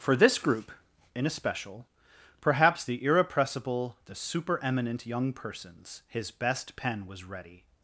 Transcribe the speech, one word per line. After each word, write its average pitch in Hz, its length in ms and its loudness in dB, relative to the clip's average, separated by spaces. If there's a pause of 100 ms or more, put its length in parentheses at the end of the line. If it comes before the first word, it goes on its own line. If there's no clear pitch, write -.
For 135 140 4
this 214 240 8
group 110 320 0 (420)
in 127 140 -2
especial 104 580 -4 (560)
perhaps 151 420 6
the 120 220 -4
irrepressible, 135 1000 0
the - 80 -16
supereminent 131 920 -2
young 123 280 -2
persons 90 760 -14
his 113 240 -6
best - 460 -4
pen 107 280 -4
was 92 200 -12
ready. 90 380 -14 (200)